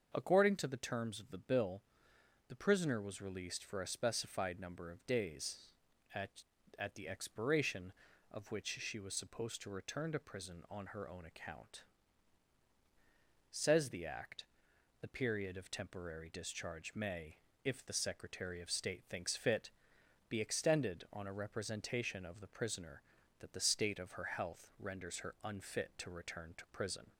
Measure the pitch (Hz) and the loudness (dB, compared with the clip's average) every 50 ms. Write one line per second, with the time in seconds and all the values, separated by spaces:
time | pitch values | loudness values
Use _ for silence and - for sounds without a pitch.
0 | _ _ - - - - 175 196 202 202 202 - - 135 131 123 - - 127 120 | _ _ -2 -2 6 8 10 10 10 10 6 4 0 -2 -2 -4 -2 0 0 0
1 | 117 113 101 - 98 - - 92 - - 127 127 110 92 92 104 _ _ _ _ | 0 -2 -4 -6 -8 -8 -10 -10 2 6 6 6 6 4 0 -6 _ _ _ _
2 | _ - - - - - _ _ _ _ 131 - - 196 202 190 175 151 123 110 | _ -20 -20 -20 -20 -20 _ _ _ _ -12 0 4 6 6 6 6 2 2 2
3 | 101 101 98 - 101 98 92 92 90 87 - - - - - 98 92 - - - | 0 -2 -4 -4 -6 -4 -4 -4 -4 -4 -6 -8 -6 -4 -4 -4 -2 -2 -2 2
4 | - 117 110 - - - - - 98 92 90 95 92 87 87 85 87 85 87 - | 2 2 2 2 -4 -2 0 0 0 0 0 -4 -6 -8 -8 -8 -8 -10 -10 -10
5 | _ - 127 120 104 85 76 69 - - - - - - - _ _ _ _ _ | _ 2 4 4 4 2 -4 -4 -6 -6 -6 -8 -14 -20 -20 _ _ _ _ _
6 | _ _ - 104 98 - _ - - _ _ _ _ - - - 101 104 - - | _ _ -4 -4 -4 -4 _ -18 -20 _ _ _ _ -20 -6 -6 -6 -6 -4 -6
7 | 87 76 95 - - - - - 110 135 156 156 139 - - 98 90 95 - - | -6 -6 -6 -6 -8 -8 -4 0 4 4 4 4 4 2 -2 -4 -8 -10 -14 -16
8 | - - - - _ _ - 113 110 - 113 101 - - - 127 - - - 107 | -20 -20 -20 -20 _ _ -10 -10 -6 -4 -6 -4 -2 -4 -4 -4 -4 -4 -4 -4
9 | 98 98 - - 98 - - - 117 113 - - - 101 98 95 - - - 135 | -6 -4 -4 -6 -6 -6 -4 -4 -4 -2 -4 -6 -6 -4 -6 -4 -6 -4 -2 -2
10 | 156 165 151 139 - - - 98 90 92 87 85 - - 98 104 98 92 - 107 | 0 0 -2 -2 -4 -6 -8 -8 -8 -8 -10 -12 -10 -8 -6 -6 -6 -6 -6 -6
11 | 95 64 87 90 82 78 - - - - 78 60 60 - - - - _ _ _ | -6 -6 -8 -10 -10 -12 -12 -10 -10 -8 -8 -10 -12 -14 -16 -18 -18 _ _ _
12 | _ _ _ _ _ _ _ _ _ _ _ _ _ _ _ _ _ _ _ _ | _ _ _ _ _ _ _ _ _ _ _ _ _ _ _ _ _ _ _ _
13 | _ - _ _ _ _ _ _ _ _ - - - 151 151 165 147 120 113 90 | _ -20 _ _ _ _ _ _ _ _ -6 2 8 8 8 8 8 4 -2 -4
14 | 82 78 65 60 - - - - - _ _ _ _ _ _ _ _ _ _ _ | -4 -2 -4 -4 -6 -8 -10 -14 -14 _ _ _ _ _ _ _ _ _ _ _
15 | - 110 - - 131 120 110 104 98 95 90 95 92 - - - 98 - - 95 | -10 -10 -2 2 2 4 4 4 2 0 -2 -6 -6 -6 -4 -4 -4 -4 -4 -6
16 | 87 85 80 80 80 82 - 85 82 - - - - 90 82 80 - - - 107 | -4 -4 -4 -6 -8 -6 -8 -6 -6 -4 -4 -4 -4 -4 -4 -4 -8 -6 -2 0
17 | 107 101 90 85 80 78 - - _ _ _ _ _ 135 127 - - - - - | 0 0 0 -2 -6 -8 -14 -18 _ _ _ _ _ -2 -2 -2 -6 -2 0 2
18 | - 98 90 - - - - - 98 90 87 87 87 - - - - 101 92 - | 2 0 -2 -4 -8 -10 -6 -4 -4 -4 -4 -6 -4 -2 -2 0 0 -2 -2 -2
19 | - - - 92 92 - - - - 131 110 - - - - _ - - - - | -6 -8 -6 -4 -2 -2 -2 4 6 6 6 6 2 -6 -18 _ -20 -20 -20 -20
20 | - - - _ _ _ 117 110 107 - - - - 160 156 156 127 101 87 - | -20 -20 -20 _ _ _ 0 0 0 0 0 4 6 6 6 8 6 2 0 -4
21 | - - - 104 101 98 98 104 101 104 - 117 101 - 110 107 - - - 123 | -10 -10 -8 -6 -6 -4 -2 -2 -4 -2 -2 -4 -2 -2 -2 -4 -2 0 0 0
22 | 117 - - 95 92 85 87 101 101 - - - 123 107 - - 87 78 69 - | 2 0 -2 -4 -6 -8 -10 -10 -12 -14 -2 -2 0 0 0 -2 -4 -10 -12 -14
23 | _ - - - - _ _ _ - - - 92 - - - - 113 104 98 - | _ -20 -20 -20 -20 _ _ _ -16 -10 -4 4 4 4 6 6 4 2 4 0
24 | 90 90 - - 90 - - - 101 85 82 - - - - - 104 101 95 95 | -6 -6 -4 -4 -4 -2 0 0 0 -2 -2 -10 -16 -20 -14 -6 -6 -4 -4 -4
25 | 90 87 - - - 95 - _ - 107 104 98 - - - 117 95 - - - | -6 -6 -6 -4 -4 -6 -6 _ -4 -4 -4 -4 -6 -2 0 0 0 -2 -4 -10
26 | - 98 90 85 - - - 85 82 82 92 - - _ - - 110 92 - - | -8 -6 -6 -6 -6 -6 -6 -6 -8 -8 -12 -14 -16 _ -2 -2 0 0 0 -4
27 | - - - | -6 -16 -20